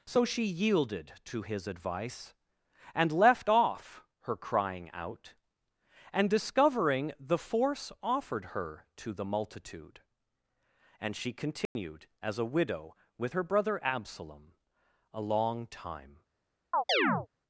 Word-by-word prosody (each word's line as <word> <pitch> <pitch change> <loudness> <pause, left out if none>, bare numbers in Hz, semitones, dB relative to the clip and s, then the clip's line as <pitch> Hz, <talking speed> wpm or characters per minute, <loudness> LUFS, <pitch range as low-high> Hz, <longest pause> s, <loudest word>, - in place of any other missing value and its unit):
So 245 -1 +4
she 235 0 0
yielded 170 - +1
to 115 - -6
his 105 -1 -6
advice, 100 +5 -7 0.6
and 165 0 +3
left 215 +8 +7
off 225 +2 +3 0.2
her - - -3
crying 90 -4 -2
out, - - -10 0.8
and 200 +2 +4
discovering 215 - +3
the 160 +6 +1
force 265 - -1
offered 240 - -1
her 80 -3 -8
to 110 - -7
the 100 0 -6
multitude; 105 +2 -7 1.0
and 105 0 -4
she 120 +2 -4
continued 110 - -6
as 110 +1 -4
a 115 - 0
widow 115 - -1 0.2
with 125 +7 -4
her 185 +1 +1
brother 205 +3 +1
Absalom 85 - -5 0.6
a 110 - -7
long 115 +2 0
time. 70 -8 -12
120 Hz, 115 wpm, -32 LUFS, -, 1.0 s, left